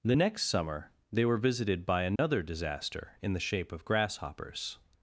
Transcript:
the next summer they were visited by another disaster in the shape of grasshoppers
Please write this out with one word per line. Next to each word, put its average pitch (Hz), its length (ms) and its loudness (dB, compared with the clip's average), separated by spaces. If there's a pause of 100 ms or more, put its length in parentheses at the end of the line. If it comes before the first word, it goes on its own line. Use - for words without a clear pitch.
the 120 120 4
next 185 320 4
summer 78 460 -2 (200)
they 117 140 2
were 117 100 4
visited 107 500 0
by 90 180 2
another 110 380 2
disaster 78 800 -6
in 95 120 -2
the 90 60 0
shape 90 340 -2
of 80 100 -10
grasshoppers - 920 -4 (260)